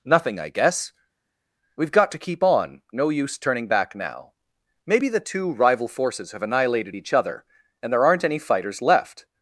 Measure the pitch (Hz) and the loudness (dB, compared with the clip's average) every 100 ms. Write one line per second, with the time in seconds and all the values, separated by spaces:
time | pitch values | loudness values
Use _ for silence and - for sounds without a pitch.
0 | 127 160 135 98 78 92 147 - - _ | 4 2 2 -6 -6 2 2 2 -10 _
1 | _ _ _ _ _ _ _ - 156 208 | _ _ _ _ _ _ _ -6 2 4
2 | 202 156 - 170 190 135 78 69 _ 117 | 4 -2 -8 0 2 2 0 -10 _ -2
3 | 151 151 139 - 143 123 113 107 92 101 | -2 -2 -4 -4 -2 -2 0 0 0 -6
4 | 85 62 64 _ _ _ _ _ - 226 | -10 -10 -18 _ _ _ _ _ -2 0
5 | 269 220 - 190 185 120 123 123 117 - | 0 -4 -4 -4 -4 2 2 2 -4 -4
6 | 131 110 90 104 104 127 127 120 98 98 | -4 -4 -12 -8 -4 0 0 -2 -4 -12
7 | - 139 - - _ _ _ _ 117 120 | 0 0 0 -8 _ _ _ _ -2 2
8 | 143 180 170 151 - 98 95 98 127 170 | 4 4 0 -4 0 -2 -2 -4 2 2
9 | - - _ _ | 2 -20 _ _